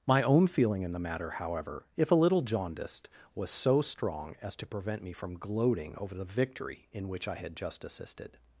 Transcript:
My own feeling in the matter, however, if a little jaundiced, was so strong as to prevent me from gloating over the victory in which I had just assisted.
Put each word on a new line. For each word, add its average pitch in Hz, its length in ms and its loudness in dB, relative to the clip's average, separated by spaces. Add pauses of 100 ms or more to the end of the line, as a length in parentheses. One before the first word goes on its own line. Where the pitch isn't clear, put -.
My 135 160 6
own 147 240 8
feeling 107 340 2
in 87 120 -4
the 87 60 -4
matter, 82 320 -4
however, 80 540 -6 (100)
if 156 160 2
a 180 40 8
little 170 260 6
jaundiced, 98 640 -4 (280)
was 98 160 -4
so 135 300 4
strong 78 600 -2
as 98 160 -6
to - 80 -8
prevent 107 380 -6
me 90 100 -8
from 90 240 -8
gloating 104 600 0
over 95 180 -8
the 95 100 -6
victory 104 680 -4
in 98 160 -6
which 95 200 -6
I 92 80 -4
had 85 200 -10
just 85 300 -6
assisted. - 520 -6 (240)